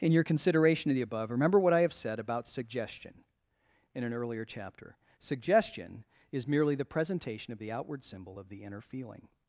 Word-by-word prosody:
In 165 - +4
your 165 0 +6
consideration 160 0 +4
of 140 - +3
the 130 - +1
above, 110 -1 -5
remember 155 +12 +5
what 180 -3 +5
I 170 - +6
have 170 -2 +3
said 110 0 -5
about 115 +1 -5
Suggestion, 120 -2 -8 0.7
in 125 - -6
an 120 -1 -4
earlier 115 -1 -5
chapter. 110 - -14 0.2
Suggestion 145 - 0 0.3
is 135 -2 -5
merely 145 0 +3
the 140 0 -3
presentation 160 - -4
of 110 - -14
the 110 0 -9
Outward 135 +4 -8
Symbol 95 -4 -12
of 100 -1 -16
the 100 0 -16
Inner 100 0 -12
Feeling. 120 -2 -13
125 Hz, 190 wpm, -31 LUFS, 110-160 Hz, 0.7 s, your